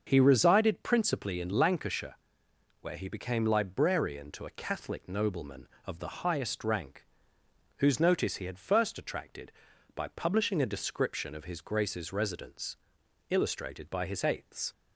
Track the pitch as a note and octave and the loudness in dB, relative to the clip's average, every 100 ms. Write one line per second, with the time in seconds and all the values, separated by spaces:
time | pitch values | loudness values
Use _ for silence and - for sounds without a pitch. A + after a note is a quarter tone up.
0 | - C3+ C3+ B2+ F3 G3+ A3 - - A#3+ | 4 6 8 8 6 6 4 0 0 2
1 | - - G2+ F2+ F2+ G#2 E3 F#3 G2 - | 2 -2 -2 -4 0 2 2 2 -2 -6
2 | C#2+ - _ _ _ _ _ _ D#2+ D#2+ | -8 -14 _ _ _ _ _ _ -10 -6
3 | F#2 A2+ - A#2+ A2 G#2+ G2+ F#2 D#3+ F#3 | -8 -8 -2 0 4 2 2 0 2 2
4 | F#2 C#2+ C#2+ - D2+ - - G2+ - F#2 | 0 -4 -10 -10 -12 -10 -6 -6 -6 -8
5 | - G2 G#2+ F#2 C#2+ C2+ - - - E2 | -4 0 0 0 -8 -12 -16 -14 -10 -8
6 | - - F3+ D#3 B2 - A2 G#2+ C#2 - | -8 -4 -2 -2 -4 -4 0 -2 -2 -16
7 | _ _ _ _ _ _ _ _ C#3+ C3 | _ _ _ _ _ _ _ _ 2 6
8 | E3+ F3 G#2+ - F#2 F#2 - G#3+ A3 - | 4 4 0 -2 -8 -8 2 2 2 -4
9 | - D#2+ D2+ - - _ - _ _ - | -6 -8 -8 -14 -14 _ -20 _ _ -6
10 | D2+ - E3+ G#3 - F3+ A#2+ G2 - - | -6 -2 0 2 2 0 0 -2 -6 -2
11 | C3+ - D2+ D2 F2 E2+ - G#2+ G#2 F2+ | -2 -2 -8 -8 -8 -10 -2 -2 0 -4
12 | D#2+ G2 G#2+ F2+ B1+ - - - _ _ | -6 -2 -2 -4 -10 -10 -10 -10 _ _
13 | _ _ _ F#3 A2+ - C#2 C2+ D#2 F2+ | _ _ _ 0 0 -4 -8 -10 -8 -4
14 | F2+ F#2+ D#3 - _ - - - _ | -4 -2 -2 -2 _ -10 -10 -10 _